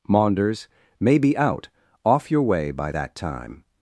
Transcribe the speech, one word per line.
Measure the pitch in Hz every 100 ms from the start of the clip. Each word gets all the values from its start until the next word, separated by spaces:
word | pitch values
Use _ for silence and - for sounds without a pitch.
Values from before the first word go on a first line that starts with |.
| -
Maunders | 104 107 98 104 107 - _ _ _
may | 104 147
be | 139 147
out | 143 - - _ _ _
off | 110 139 -
your | 151
way | 123 90 73
by | 69 73
that | 76 69 -
time!" | 85 64 58 69 _ _